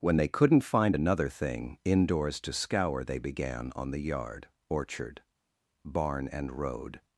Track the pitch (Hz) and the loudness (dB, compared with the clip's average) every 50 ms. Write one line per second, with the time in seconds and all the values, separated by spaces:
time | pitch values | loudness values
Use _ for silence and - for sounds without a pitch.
0 | - 87 85 78 76 73 - - 147 139 156 139 - - - 113 107 107 87 73 | 4 4 4 4 4 2 4 4 6 6 6 6 4 4 2 2 4 4 2 2
1 | 76 87 95 80 76 69 - - - 67 60 58 58 62 - _ _ 92 95 95 | 2 2 2 2 0 -2 -2 -4 -4 -4 -4 -6 -8 -10 -12 _ _ 4 6 6
2 | 92 80 90 78 73 73 71 - - 80 - - - - - 101 92 82 69 65 | 6 4 2 0 0 -2 -4 -6 -8 -6 -6 -6 -4 -2 -2 0 0 0 -2 -4
3 | 65 65 67 64 64 71 69 80 71 65 62 60 60 64 64 - 65 67 69 73 | -4 -4 -6 -4 -4 -6 -4 -4 -4 -4 -4 -6 -8 -8 -8 -6 -6 -4 -4 -4
4 | 73 78 73 67 58 58 53 - - _ _ _ _ _ 78 76 67 - - - | -4 -4 -4 -4 -6 -8 -10 -14 -16 _ _ _ _ _ -4 -4 -4 -6 -8 -8
5 | 60 58 58 - _ _ _ _ _ _ _ _ _ _ _ _ _ 76 73 85 | -8 -10 -10 -18 _ _ _ _ _ _ _ _ _ _ _ _ _ -4 -2 -2
6 | 78 73 69 69 67 67 71 71 71 65 65 67 73 67 62 57 57 60 - - | 0 0 -2 -2 -4 -6 -6 -6 -6 -6 -6 -4 -4 -4 -4 -6 -10 -12 -14 -16
7 | _ _ _ | _ _ _